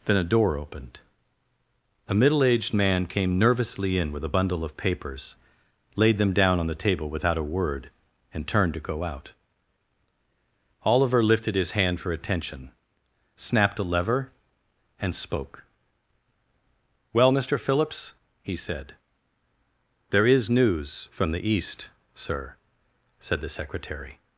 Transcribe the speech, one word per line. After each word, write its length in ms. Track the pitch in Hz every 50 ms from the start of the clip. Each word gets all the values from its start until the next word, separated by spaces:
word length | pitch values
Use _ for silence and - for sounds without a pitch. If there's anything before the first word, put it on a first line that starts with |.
| _
Then 120 | - 104
a 60 | 98 87
door 340 | 85 113 113 110 92 76
opened; 420 | 71 73 - - 76 67 62 - - _ _ _ _ _ _ _ _ _ _ _ _ _ _ _ _ _ _ _ _ _
a 80 | - 98
middle 280 | 104 123 143 151 147 135
aged 300 | 127 120 113 107 - -
man 320 | 104 101 98 95 90 90
came 320 | 87 - 104 95 92 90
nervously 640 | 92 107 120 123 120 120 - - - 98 95 92 92
in 120 | 85 76
with 120 | 73 73 73
a 120 | 78 78
bundle 300 | 92 95 92 90 82 80
of 140 | 78 -
papers, 580 | - - 95 87 - - 73 67 65 - - - _ _ _ _ _ _ _ _ _ _ _ _
laid 200 | 98 110 113 110
them 140 | 98 104 98
down 280 | 92 101 95 92 92 87
on 60 | 82
the 160 | 80 80 - -
table 260 | 104 92 - 78 76
without 280 | 78 76 80 87 82
a 120 | 82 76 73
word, 420 | 82 92 90 76 71 67 - - _ _ _ _ _ _ _ _ -
and 140 | 80 76
turned 260 | - - 107 95 85 76
to 140 | 80 - -
go 140 | 80 76 87
out. 300 | 82 73 69 - - - _ _ _ _ _ _ _ _ _ _ _ _ _ _ _ _ _ _ _ _ _ _ _ _ _ _ _ _ _ -
Oliver 380 | 107 117 131 139 123 123 123
lifted 360 | 110 107 113 110 - 110 92
his 160 | 95 87 - -
hand 260 | 107 95 92 90 85
for 140 | - 92 82
attention, 580 | 78 - - 98 87 82 - 80 71 65 64 _ _ _ _ _ _ _ _ _ _ _ _ _
snapped 440 | - - - - 110 101 101 - -
a 40 | 98
lever, 480 | 87 87 87 87 104 123 135 131 131 _ _ _ _ _ _ _ _ _ _ _ _ _ _
and 120 | 104 92 87
spoke. 520 | - - - - 78 69 - - - _ _ _ _ _ _ _ _ _ _ _ _ _ _ _ _ _ _ _ _ _ _ _ _ _ _ _ _ _ _ -
"Well, 200 | 113 127 131 135
Mister 260 | 139 131 - 147 123
Phillips?" 540 | - - 135 143 156 151 - - - - - _ _ _ _ _
he 140 | _ - 92
said. 400 | 85 - - 85 71 69 - - _ _ _ _ _ _ _ _ _ _ _ _ _ _ _ _ _ _ _ _ _ _ _
"There 160 | - 101 107
is 220 | 120 131 135 110 101
news 600 | 120 123 127 110 87 78 73 73 - - - -
from 220 | - - 95 80 82
the 120 | 87 -
East, 440 | 107 110 90 - - - - - - _ _ _ _ _
sir," 400 | - - - 78 69 67 67 - _ _ _ _ _ _ _ _ _ _ _ _ _
said 220 | - - - 76
the 140 | 76 73 -
secretary. 680 | - 80 - - - - - 78 71 67 65 - _ _ _ _